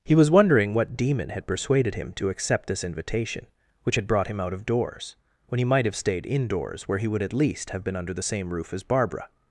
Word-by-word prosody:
He 155 - +4
was 155 -1 +8
wondering 150 - +7
what 115 +2 0
demon 130 -2 0
had 100 -2 -8
persuaded 120 +3 +1
him - - -7
to 100 - -2
accept 95 - -1
this 95 - -3
invitation, 90 +7 -5 0.4
which - - +1
had 100 - -2
brought 105 -2 +2
him 105 -3 -5
out 90 0 -3
of 95 +3 -10
doors, 120 0 -3 0.3
when 125 - -2
he 125 - +2
might 135 0 +4
have 105 -2 -1
stayed 90 -2 -2
indoors 125 -6 -3
where 100 +1 0
he 115 - -1
would 105 -1 -1
at 100 +3 -4
least 145 +2 0
have 95 -1 -6
been 95 -1 -4
under 90 +1 -6
the 90 - -6
same 95 -2 -3
roof 85 +1 -6
as 95 - -7
Barbara. 125 +2 0
105 Hz, 240 wpm, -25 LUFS, 95-125 Hz, 0.4 s, was